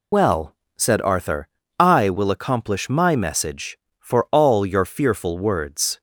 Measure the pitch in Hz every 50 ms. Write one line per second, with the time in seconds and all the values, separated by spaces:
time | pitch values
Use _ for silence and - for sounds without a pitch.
0 | _ _ 202 202 185 123 87 80 80 - _ _ _ _ _ - - - 113 -
1 | - 98 95 90 - - 78 73 71 _ _ _ _ _ _ - 175 180 175 143
2 | 107 98 90 92 101 98 95 _ - - 131 117 - - 101 95 - - 127 156
3 | 180 180 160 123 95 78 73 - - 80 71 69 - - - _ _ _ _ _
4 | _ - 123 120 - _ - 151 156 139 117 101 101 95 92 98 92 - - -
5 | 147 127 104 - - 90 85 87 95 110 98 82 76 71 _ - - - - _